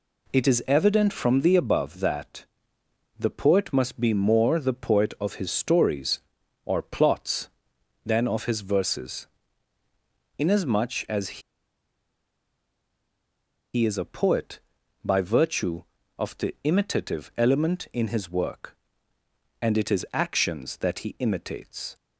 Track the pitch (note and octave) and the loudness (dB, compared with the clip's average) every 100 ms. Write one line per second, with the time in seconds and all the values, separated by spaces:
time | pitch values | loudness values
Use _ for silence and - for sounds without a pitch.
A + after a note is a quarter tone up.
0 | _ _ _ C3+ B2+ A#2+ - C#3+ G3 G#3 | _ _ _ 2 2 0 2 2 4 2
1 | G#3 - B2 C3+ D#3 F#3 A#2+ F2+ D2 F2 | 0 0 2 2 4 2 4 0 0 -2
2 | F#2 D2 - - - _ _ _ _ _ | -2 -2 -8 -18 -20 _ _ _ _ _
3 | _ - G#2+ - C#3+ F#3 G3 C3+ B2 - | _ -4 -4 2 4 4 2 0 0 0
4 | A#2 G#2 G2+ A2+ A#2 D#3+ C3 B2+ - G#2 | 0 2 4 4 4 2 -2 -4 2 2
5 | G#2 - G2+ - F#2+ - - F3 A2+ C#2+ | 2 -2 -6 -4 -6 -6 0 2 4 0
6 | C2+ - _ _ _ _ - F#2 - - | -6 -8 _ _ _ _ -4 -4 -4 2
7 | D3+ G#2 - - - _ _ _ _ _ | 2 2 -2 -8 -10 _ _ _ _ _
8 | - A2 A#2+ - - A2 G2 G2+ F#2 - | -2 0 2 -2 -2 -4 0 0 0 -6
9 | B1+ - - _ _ _ _ _ _ _ | -8 -14 -16 _ _ _ _ _ _ _
10 | _ _ _ - D#3 G#3 D#3+ G#2 A#2+ - | _ _ _ -4 0 2 2 0 0 -6
11 | - G#2+ F#2+ - - _ _ _ _ _ | -4 -4 -4 -12 -20 _ _ _ _ _
12 | _ _ _ _ _ _ _ _ _ _ | _ _ _ _ _ _ _ _ _ _
13 | _ _ _ _ _ _ _ A#2+ A2+ G2+ | _ _ _ _ _ _ _ 0 0 0
14 | F2 - G3 G#2+ - - _ _ _ _ | -6 -2 0 0 -2 -20 _ _ _ _
15 | G2+ G2 F2+ A#2+ D#3+ - F#2 E2+ - _ | 0 0 2 2 2 0 -4 -4 -10 _
16 | _ - G#2+ - G2 - D3 F#3 G3+ G#2+ | _ -6 -6 -4 -6 -2 0 0 0 -4
17 | F2 E2 - - A#2+ C3+ D#3+ F3+ - B2 | -4 -8 -6 0 2 2 0 -2 -6 -4
18 | A2+ A#2 F2+ F2+ D#2 - - _ _ _ | -2 -4 -2 -2 -2 -6 -18 _ _ _
19 | _ _ _ _ _ _ A#2 G#2+ G#2+ F#2+ | _ _ _ _ _ _ 0 0 0 -2
20 | - C3+ E3+ - - D#2+ B1+ - F#2 - | -2 -4 -2 -2 -2 -4 -10 -4 -4 -4
21 | - - A#2+ F2+ - B1 - - - - | -10 -4 -2 -2 -4 -10 -10 -14 -14 -16
22 | _ | _